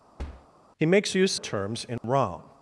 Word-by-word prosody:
He 155 - +1
makes 200 +4 +4
use 190 0 +3
terms 115 - -5
in 115 -2 -9
Rom. 125 - 0
135 Hz, 140 wpm, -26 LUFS, -, -, makes